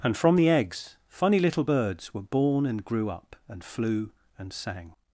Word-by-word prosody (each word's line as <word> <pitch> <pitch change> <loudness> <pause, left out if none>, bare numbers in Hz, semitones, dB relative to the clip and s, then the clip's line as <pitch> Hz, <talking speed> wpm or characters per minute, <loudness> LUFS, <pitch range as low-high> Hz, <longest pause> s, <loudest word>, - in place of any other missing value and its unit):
And 115 -4 0
from 165 - +5
the 165 -2 +6
eggs 140 - 0
funny 190 +2 +2
little 160 -4 +1
birds 115 - -2
were 105 - -8
born 140 +6 +1
and 110 -6 -4
grew 110 0 -3
up 90 -3 -12
and 90 - -15
flew 110 0 -4 0.3
and 95 -1 -13
sang. 90 -7 -10
115 Hz, 185 wpm, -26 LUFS, 100-150 Hz, 0.3 s, the